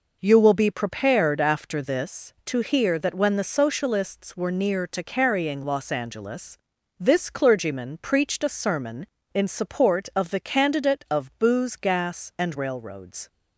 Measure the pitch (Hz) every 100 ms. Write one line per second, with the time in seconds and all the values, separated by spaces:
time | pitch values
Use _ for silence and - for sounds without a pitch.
0 | _ _ 190 226 214 202 214 - 196 -
1 | 269 254 156 147 151 151 - 151 135 131
2 | 147 - - _ - 247 220 277 214 165
3 | 180 185 202 202 190 - 294 - 269 208
4 | 190 - - - 180 185 202 190 180 -
5 | - - 262 202 156 139 139 139 - 135
6 | 117 107 101 127 - - _ _ _ _
7 | 185 349 - - 269 208 165 135 123 156
8 | - 277 285 - 285 - 220 160 117 117
9 | 175 _ _ 202 196 - 196 - 240 175
10 | - 196 180 196 - 269 285 294 277 277
11 | - 151 135 _ 233 247 247 - 196 180
12 | 175 - - - 180 143 135 127 110 98
13 | 90 - - _ _